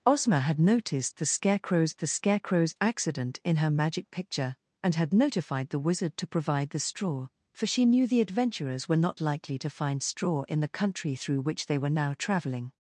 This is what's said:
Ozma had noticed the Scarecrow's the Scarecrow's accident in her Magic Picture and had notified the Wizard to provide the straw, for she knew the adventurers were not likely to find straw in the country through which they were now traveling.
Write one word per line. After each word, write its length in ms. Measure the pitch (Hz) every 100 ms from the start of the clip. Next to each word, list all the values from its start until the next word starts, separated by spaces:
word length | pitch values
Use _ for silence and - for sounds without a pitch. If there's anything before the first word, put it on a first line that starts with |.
Ozma 360 | - 285 240 151
had 200 | 135 151
noticed 580 | 170 233 - 139 127 -
the 100 | 151
Scarecrow's 680 | - 196 202 - 175 160 -
the 100 | 156
Scarecrow's 680 | - 202 202 - 180 165 -
accident 580 | 208 - 165 143 123 -
in 120 | 180 160
her 120 | 156
Magic 420 | 151 156 180 -
Picture 460 | - 185 - 131 131 _ _
and 120 | 185
had 180 | 160 160
notified 560 | 196 285 190 - 135 135
the 100 | 143
Wizard 380 | 151 180 170 -
to 100 | 165
provide 440 | 170 151 143 143
the 80 | 151
straw, 480 | - - 190 135 131 _ _
for 140 | - 214
she 180 | -
knew 220 | 240 247 247
the 160 | 240
adventurers 640 | 214 190 247 - 139 131 -
were 80 | 160
not 240 | 175 -
likely 400 | 156 147 - 135
to 100 | 151
find 320 | - 143 139
straw 440 | - - 180 151 139
in 140 | 151
the 80 | 151
country 480 | - 202 180 156 131
through 240 | - 139
which 260 | 135 156 -
they 100 | 143
were 120 | 143
now 260 | 156 143 139
traveling. 540 | - 190 139 127 123 _ _